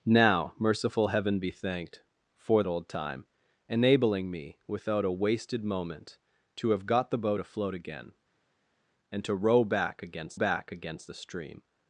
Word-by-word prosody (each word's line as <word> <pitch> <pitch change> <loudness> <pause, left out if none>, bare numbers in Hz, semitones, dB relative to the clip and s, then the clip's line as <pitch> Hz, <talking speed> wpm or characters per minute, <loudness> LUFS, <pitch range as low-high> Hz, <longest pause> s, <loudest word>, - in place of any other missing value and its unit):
Now, 110 -8 +6
merciful 110 0 +1
Heaven 100 -1 +1
be 90 -1 -3
thanked 90 -4 -7 0.3
for 110 -2 +3
old 85 -1 -4
time, 70 -3 -6 0.4
enabling 115 -6 +4
me, 80 -5 -10
without 105 0 -2
a 95 - 0
wasted 110 +4 -1
moment, 90 -6 -6 0.4
to 115 - 0
have 100 -2 0
got 120 +3 +2
the 130 - 0
boat 105 -3 0
afloat 95 +2 -5
again, 85 -2 -11 1.0
and 100 0 -6
to 105 - 0
row 115 +5 +5
back - - -1
against - - -11
back - - -1
against - - -10
the - - -13
stream! - - -11
105 Hz, 150 wpm, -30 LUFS, 90-110 Hz, 1.0 s, Now